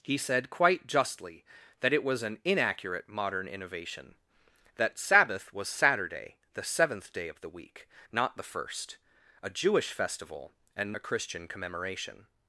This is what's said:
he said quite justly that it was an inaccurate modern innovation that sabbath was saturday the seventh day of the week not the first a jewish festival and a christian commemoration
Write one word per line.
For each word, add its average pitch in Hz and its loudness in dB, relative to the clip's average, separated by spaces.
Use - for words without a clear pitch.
he 143 0
said 127 0
quite 175 4
justly 92 0
that 127 4
it 143 4
was 127 0
an 107 -4
inaccurate 101 0
modern 98 -2
innovation 87 -10
that - 0
sabbath 151 4
was 98 -4
saturday 98 0
the 101 -6
seventh 135 0
day 87 -4
of 78 -12
the 85 -10
week - -16
not 120 0
the - -10
first - -8
a 98 -6
jewish 170 2
festival 80 -6
and 104 -2
a 104 -6
christian 87 -4
commemoration 92 -8